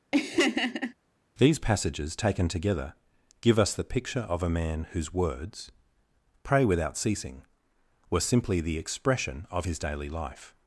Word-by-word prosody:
These 135 Hz, +4 st, +7 dB
passages 85 Hz, -7 st, -1 dB
taken 95 Hz, -5 st, +1 dB
together 90 Hz, +3 st, -2 dB, 0.5 s
give 115 Hz, -1 st, +6 dB
us 100 Hz, -4 st, +4 dB
the -, -, -3 dB
picture -, -, -4 dB
of 85 Hz, 0 st, -3 dB
a 90 Hz, -, 0 dB
man 80 Hz, -1 st, -2 dB
whose 80 Hz, -3 st, -4 dB
words," 90 Hz, -4 st, -3 dB, 0.8 s
Pray 140 Hz, -1 st, +5 dB
without 85 Hz, -, +1 dB
ceasing," 65 Hz, +1 st, -3 dB, 0.7 s
were -, -, +1 dB
simply 115 Hz, -8 st, +2 dB
the 80 Hz, 0 st, -3 dB
expression 95 Hz, -, -1 dB
of 90 Hz, +1 st, -3 dB
his 85 Hz, -5 st, -4 dB
daily 75 Hz, -3 st, -5 dB
life. 75 Hz, -4 st, -9 dB
85 Hz, 135 wpm, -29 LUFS, 80-100 Hz, 0.8 s, These